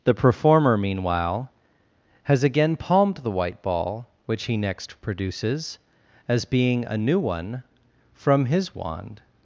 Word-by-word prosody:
The 125 - +5
performer, 130 +2 +5
meanwhile, 95 +3 -2 0.7
has 140 -2 +3
again 150 +3 +3
palmed 190 +4 +3
the 120 -7 -5
white 90 -2 -3
ball, 100 +6 -4 0.2
which 110 -1 -4
he 120 -3 -2
next 100 -3 -5
produces, 110 - -5 0.5
as 120 -1 +1
being 125 -2 +1
a 110 -1 -5
new 135 - +2
one, 110 - -5 0.5
from 140 -1 +3
his 180 +8 -1
wand. 100 +7 -10
120 Hz, 135 wpm, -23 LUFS, 100-145 Hz, 0.7 s, The